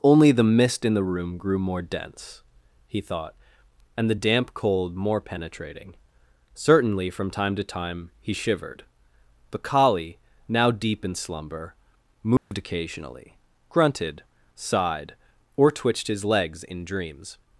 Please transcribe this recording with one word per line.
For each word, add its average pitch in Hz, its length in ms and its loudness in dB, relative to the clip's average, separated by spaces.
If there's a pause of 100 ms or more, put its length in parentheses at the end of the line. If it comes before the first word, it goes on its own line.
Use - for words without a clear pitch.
Only 147 280 8
the 117 120 4
mist 117 400 4
in 110 120 2
the 101 80 2
room 90 340 -4
grew 95 220 -2
more 92 240 -2
dense, - 580 -12 (460)
he 104 140 -6
thought, 82 340 -8 (600)
and 113 140 0
the 110 60 2
damp 110 420 0
cold 92 420 0
more 104 240 -2
penetrating. 82 720 -14 (600)
Certainly, 107 560 4
from 95 200 -6
time 101 260 -2
to 101 80 -4
time, 87 460 -8 (100)
he 107 120 -6
shivered. 82 520 -4 (680)
The - 80 -10
collie, 104 600 0 (280)
now 117 240 2
deep 107 340 -4
in 92 120 -6
slumber, 80 580 -10 (480)
moved 110 360 0
occasionally, 80 760 -10 (340)
grunted, 139 540 0 (320)
sighed, 82 600 -4 (420)
or 143 140 6
twitched - 380 -4
his 104 160 -4
legs 92 380 0
in 87 220 -12
dreams. 85 540 -10 (220)